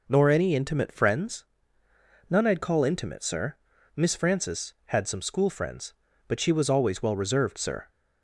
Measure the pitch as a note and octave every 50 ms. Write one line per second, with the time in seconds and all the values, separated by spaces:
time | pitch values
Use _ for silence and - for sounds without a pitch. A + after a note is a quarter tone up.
0 | _ - B2 C#3+ C#3+ C#3+ D3 D#3+ F3+ F#3+ D#3+ C3 C#3 - D#3 C#3+ - - - -
1 | A#2 G2+ G#2 C3+ G3 A#3 - - _ _ _ _ _ _ _ _ _ _ _ _
2 | _ _ _ _ _ _ E3 G3 A3+ A3+ F#3+ D#3+ - - E3+ D#3 C3+ C3 F3+ -
3 | - F2 - - - - F3+ D#3+ F#2+ D3 - _ _ _ _ _ _ _ _ -
4 | D#3+ E3+ - - - E3+ G3 F#3 - - E2+ - - - _ _ _ - - A2
5 | F#2+ - - F#2+ - - - - G2 F#2+ - - F2+ C2+ B1 B1+ - - _ _
6 | _ _ _ _ _ _ A#2+ - - E3+ E3 D#3 C#3+ C#3 C3+ C#3 B2+ G#2 F#2 -
7 | - A2 G#2 G2 G2 G2 A#2+ C#3 C3 G2+ - - - - B1+ G1+ - _ _ _
8 | _ _ _ _